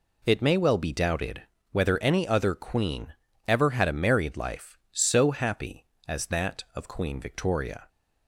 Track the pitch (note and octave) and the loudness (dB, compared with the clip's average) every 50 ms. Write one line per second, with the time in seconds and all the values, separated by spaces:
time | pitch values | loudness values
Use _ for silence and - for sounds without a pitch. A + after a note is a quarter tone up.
0 | _ _ _ _ _ A#2 A2 - A#2+ C#3 E3+ F#3+ F3+ D3+ A#2+ F#2 E2 E2 C#2+ - | _ _ _ _ _ 0 2 4 4 2 2 4 4 2 2 2 0 -4 -2 0
1 | F2 E2+ E2 D2+ - A1 - - - _ _ _ _ _ - G2 F#2+ F#2 F#2 - | 0 0 0 -2 -4 -8 -8 -12 -16 _ _ _ _ _ 0 2 2 4 2 2
2 | - C3 E3+ F#3+ F3 - A2+ G#2+ - G2 F2 _ - - - A#2+ G#2+ E2+ C#2 A#1+ | 2 2 2 2 0 0 0 2 2 0 -2 _ -8 -4 -2 -2 -2 -2 -4 -6
3 | A1+ - - _ _ _ _ _ _ - A2 A#2 D3 D3 B2 B2 G2 D#2+ D2 D2+ | -10 -14 -16 _ _ _ _ _ _ 0 2 2 2 0 2 2 0 2 2 0
4 | E2+ G#2+ B2+ A2 D#2+ C#2+ - - A#1+ B1 G#1+ - - - - _ _ _ _ - | 2 2 2 2 0 -2 -6 -6 -6 -6 -8 -10 -14 -20 -20 _ _ _ _ -2
5 | - - - B2 C3+ D3 C#3 - C3 A2+ G2+ _ - - - - _ _ _ _ | 0 2 4 4 4 4 2 0 -4 -4 -2 _ -8 -10 -10 -14 _ _ _ _
6 | _ - D#2 D2 - - F2 E2+ F2+ G2 - - - _ _ - - - - - | _ -6 -6 -6 -4 -4 -2 -2 -2 -4 -6 -8 -18 _ _ -12 -12 -10 -6 -6
7 | F#2 D2+ C#2 C2 - - _ - - F#2 F2+ D#2 C2+ A1+ - - - _ _ _ | -4 -4 -4 -6 -8 -10 _ -2 -2 0 0 0 -2 -6 -10 -12 -16 _ _ _
8 | _ _ _ _ _ | _ _ _ _ _